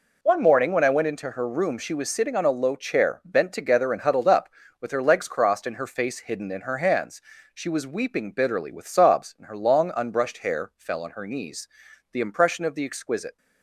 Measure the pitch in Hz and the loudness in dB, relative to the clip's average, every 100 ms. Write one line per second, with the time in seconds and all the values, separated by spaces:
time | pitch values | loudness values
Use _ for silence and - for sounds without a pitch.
0 | _ _ 302 349 185 135 135 185 143 139 | _ _ 0 4 6 6 4 4 4 4
1 | 156 147 139 123 120 127 185 117 - 151 | 0 -4 -10 -4 -4 -2 -2 -4 -6 -6
2 | 135 - 226 233 160 127 127 139 - 143 | -4 -2 -2 0 0 0 -2 -2 -2 2
3 | 92 - - 131 180 - 127 123 131 104 | 2 -2 0 0 0 -6 0 2 2 0
4 | 147 135 139 180 - _ - _ 120 135 | 0 2 4 2 0 _ -20 _ -8 -2
5 | 131 180 - - 107 101 127 110 131 - | 2 2 2 2 2 2 -4 -8 -8 -4
6 | 127 - - 104 98 95 127 131 180 131 | -4 -6 -8 -8 -6 -8 -8 -4 0 0
7 | 64 - - - _ - 175 160 135 170 | -2 -16 -20 -20 _ -10 -4 -4 -4 -6
8 | 254 143 107 - 127 104 71 80 - - | -6 -6 -6 -2 -2 -2 -6 -14 -4 6
9 | 165 78 - _ - 107 110 139 175 - | 6 6 0 _ -14 -2 2 2 2 -4
10 | 120 110 123 - 104 78 95 _ - 82 | -2 -2 -2 -4 -4 -2 -6 _ -8 -6
11 | 82 107 101 135 85 - - _ - - | -6 -12 -10 -10 -10 -14 -16 _ -20 -20
12 | _ 123 107 101 170 - 165 147 139 - | _ -6 -6 0 0 0 -6 -6 -10 -10
13 | - 110 - _ _ _ | -6 -6 -6 _ _ _